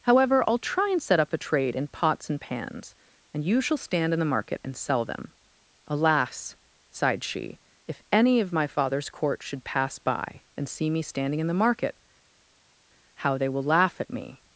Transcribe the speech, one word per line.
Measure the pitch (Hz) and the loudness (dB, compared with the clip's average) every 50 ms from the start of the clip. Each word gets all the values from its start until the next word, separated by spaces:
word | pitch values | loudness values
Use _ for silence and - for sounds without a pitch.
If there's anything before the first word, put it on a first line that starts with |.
However, | _ 247 240 254 262 247 269 262 - | _ 6 6 6 6 6 4 4 4
I'll | - 233 | 4 2
try | 240 - - - 359 403 403 | 2 0 -2 0 0 2 2
and | 381 339 | 0 0
set | - - 185 160 | 2 2 2 2
up | 151 - - | 4 2 -2
a | |
trade | 151 - - - 139 135 127 117 | -4 -2 0 0 2 2 0 0
in | 127 143 | -2 -4
pots | - - - - 156 - - - - | -4 -2 0 2 2 2 0 -2 -6
and | 151 143 | -6 -6
pans, | - - 127 120 92 - - 85 - - - _ _ _ _ _ _ _ - | -4 -6 -6 -6 -6 -8 -10 -12 -14 -16 -20 _ _ _ _ _ _ _ -6
and | 151 147 | -4 0
you | 170 214 262 | 2 2 2
shall | 254 - 311 | 2 0 -2
stand | - - - 190 170 165 160 165 | -4 -2 -2 -2 0 2 2 2
in | 160 | 2
the | 160 | 2
market | 151 135 110 104 - - - - | 2 0 0 -2 -2 -8 -6 -6
and | 135 131 | -10 -8
sell | - - - 139 123 117 | -8 -2 0 0 0 0
them.' | - - - - - _ _ _ _ _ _ _ _ _ _ _ | -2 -6 -8 -10 -14 _ _ _ _ _ _ _ _ _ _ _
'Alas!' | - 151 147 160 160 156 143 127 - - - - - - _ _ _ _ _ _ _ | -6 -2 2 2 4 4 2 0 -2 -6 -14 -14 -16 -18 _ _ _ _ _ _ _
sighed | - - - 135 110 90 - | -6 0 0 0 0 0 -4
she, | - - 87 57 - - - _ _ _ _ _ | -6 -6 -6 -8 -8 -12 -16 _ _ _ _ _
'if | - 147 - _ _ | -12 -12 -12 _ _
any | - 214 233 254 254 240 | 4 4 4 4 4 2
of | 208 180 170 | 2 0 0
my | 160 151 | 0 0
father's | 143 - 147 135 131 131 143 143 - | 0 0 -2 0 0 -2 -4 -4 -8
court | - - - 147 135 - - | -6 -2 -2 -2 -2 -4 -6
should | - - 135 - | -10 -10 -10 -10
pass | - - 135 135 135 - - | -4 -2 0 0 0 -4 -4
by | _ 135 120 - - - - - _ _ _ | _ -2 -2 -2 -4 -8 -10 -16 _ _ _
and | - 143 | -6 -6
see | - - - 156 156 | -6 -4 -2 -2 0
me | 160 160 | 0 -2
standing | 156 - - 139 135 139 147 151 | -2 -4 -4 -4 -2 -2 0 0
in | 160 | 0
the | 165 170 | 0 2
market, | 185 214 240 233 - - - - _ _ _ _ _ _ _ _ _ _ _ _ _ _ _ _ _ _ _ _ _ _ _ _ | 2 2 2 2 0 -2 -4 -4 _ _ _ _ _ _ _ _ _ _ _ _ _ _ _ _ _ _ _ _ _ _ _ _
how | - - 143 135 | -4 -2 -2 0
they | 131 135 135 | 0 -2 -2
will | 131 135 135 | -2 -2 0
laugh | 147 156 170 185 175 - - | 2 4 4 4 2 0 -6
at | - - | -8 -6
me! | - 110 98 - - - _ _ _ | -6 -8 -8 -10 -16 -20 _ _ _